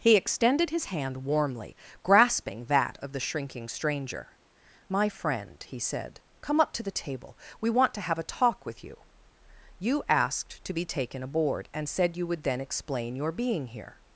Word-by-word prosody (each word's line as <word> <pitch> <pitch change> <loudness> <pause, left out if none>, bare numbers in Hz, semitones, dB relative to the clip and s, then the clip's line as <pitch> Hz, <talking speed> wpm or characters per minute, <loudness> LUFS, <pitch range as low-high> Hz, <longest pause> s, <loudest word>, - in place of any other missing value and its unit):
He 230 -1 +9
extended 260 - +3
his 335 0 -1
hand 135 -7 -4
warmly, 135 -4 -1 0.3
grasping 195 - +5
that 140 +1 +2
of 140 - -8
the 135 - -5
shrinking 135 -4 -4
stranger. 140 +1 -4 0.5
"My 200 +2 +2
friend," 195 - -4
he - - -10
said, - - -4 0.2
"come 295 +2 +1
up 315 - +4
to - - -3
the 200 - -5
table. 135 -9 -6 0.2
We 225 - +1
want 255 +3 +4
to 210 - -6
have 170 -3 -1
a 165 - -3
talk 240 +8 +1
with - - -9
you. - - -15 0.7
You 250 +10 0
asked - - +1
to 185 - -5
be 170 +1 -2
taken 135 -5 -4
aboard, 145 +2 -1
and 155 -1 -5
said 175 +2 +1
you 175 - -1
would 170 -2 -3
then 130 -3 -1
explain 130 -2 -4
your 150 +4 -2
being 210 - -2
here." 115 -3 -14
160 Hz, 180 wpm, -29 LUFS, 135-210 Hz, 0.7 s, He